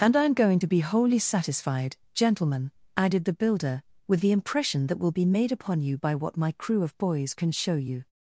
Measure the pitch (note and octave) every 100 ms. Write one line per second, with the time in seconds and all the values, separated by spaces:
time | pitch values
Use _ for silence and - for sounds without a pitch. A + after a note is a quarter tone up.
0 | G#3+ C#4+ D4 B3+ G#3+ F3+ F3+ F3+ D#3 A3
1 | B3 A#3+ - G3 D#3+ C#3+ - C3 C3 -
2 | _ - A3+ G#3 D#3 C3+ C3+ _ - -
3 | F#3+ F#3 E3+ E3+ A3 G3+ C#3 C3 _ -
4 | - F#3 G3+ G3+ - C#4+ C#4 C#3+ C3+ E3+
5 | F3+ F3 F3+ G3 A#3+ B3+ - E3+ C#3 C#3
6 | D3+ D3 D#3 - D#3+ - - A3 D#3+ _
7 | F#3+ D3+ C#3 - E3 D3+ - D#3 C3 B2+
8 | - _